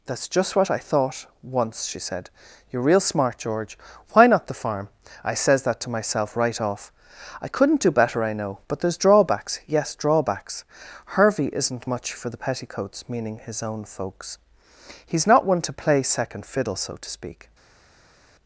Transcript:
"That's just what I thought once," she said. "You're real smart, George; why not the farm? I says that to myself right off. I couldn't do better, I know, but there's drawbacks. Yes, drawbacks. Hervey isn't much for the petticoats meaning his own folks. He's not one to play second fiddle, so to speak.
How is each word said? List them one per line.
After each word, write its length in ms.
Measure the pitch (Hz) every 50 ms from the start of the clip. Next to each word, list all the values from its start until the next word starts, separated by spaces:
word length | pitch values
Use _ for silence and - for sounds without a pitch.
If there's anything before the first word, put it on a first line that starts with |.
| _
"That's 220 | - 127 - -
just 280 | - - 180 190 - -
what 160 | 202 190 190
I 60 | 139
thought 480 | - - - - 143 131 135 - - - - _ _ -
once," 420 | 131 127 127 117 117 - - -
she 140 | - - 92
said. 300 | - - 95 90 - - _ _ - - - - _ _
"You're 100 | - 123
real 180 | 123 143 175 196
smart, 380 | 185 - - 160 135 120 113
George; 400 | - - 120 110 110 110 - - - - - - - _ _ -
why 140 | 214 240
not 200 | 247 220 170 -
the 60 | - 139
farm? 360 | - - 117 107 98 101 - _ _ _ - - - -
I 120 | 107 113
says 280 | - - 156 139 131 -
that 180 | 131 113 -
to 80 | - 123
myself 480 | 117 113 107 - - 113 107 104 -
right 220 | 120 117 117 110 -
off. 300 | 110 104 101 - - - _ _ _ _ - - - - - -
I 80 | - -
couldn't 320 | - - 277 277 320 269
do 100 | - 180
better, 320 | 151 120 117 120 - 120 113
I 100 | 110 107
know, 260 | 107 104 98 98 - _
but 120 | _ 139 -
there's 180 | - 175 165
drawbacks. 600 | - - 190 202 214 190 - 104 98 - - - - -
Yes, 280 | - 151 151 139 - -
drawbacks. 680 | _ - 147 156 160 151 - 98 95 - - - - - _ - - - - - - _
Hervey 420 | - - - 202 214 202 - 143
isn't 420 | 117 - 135 139 - 127 120 -
much 260 | 127 123 120 - - -
for 160 | - - 123
the 80 | 113
petticoats 720 | - - 135 131 - - - - - 101 98 - - - -
meaning 280 | 123 117 113 110 110
his 260 | 107 - - 107 - 117
own 220 | 110 110 110 104
folks. 520 | - - - 95 95 - _ - - - _ _ _ _ _ _ _ _ _ - - - - _
He's 200 | _ - 165 -
not 200 | 202 233 262 -
one 160 | 196 185 175
to 120 | - - 139
play 300 | - - 160 147 139 127
second 420 | - - - 120 - - 101 101
fiddle, 300 | - - 135 123 113 92
so 200 | - - - -
to 140 | - - -
speak. 400 | - _ - 90 - _ - _ _ _ _ _ _ _ _ _ _ _ _ _ _ _ _ _ _ _ _